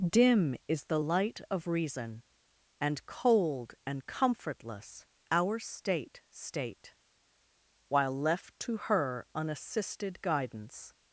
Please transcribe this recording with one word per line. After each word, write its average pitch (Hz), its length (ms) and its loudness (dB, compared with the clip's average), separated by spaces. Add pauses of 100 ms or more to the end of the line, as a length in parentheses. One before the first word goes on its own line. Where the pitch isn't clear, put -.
Dim 220 460 6 (120)
is 156 180 -2
the 156 140 2
light 180 440 0 (100)
of 180 180 -2
reason, 139 560 -4 (600)
and 147 240 0
cold 165 720 2 (100)
and 139 220 -4
comfortless - 960 -4 (240)
our 180 300 2
state - 720 -6
state, - 640 -10 (920)
while 139 280 2
left 156 400 -2
to 226 200 -4 (120)
her 135 460 0
unassisted 180 840 -6
guidance. 131 760 -4 (160)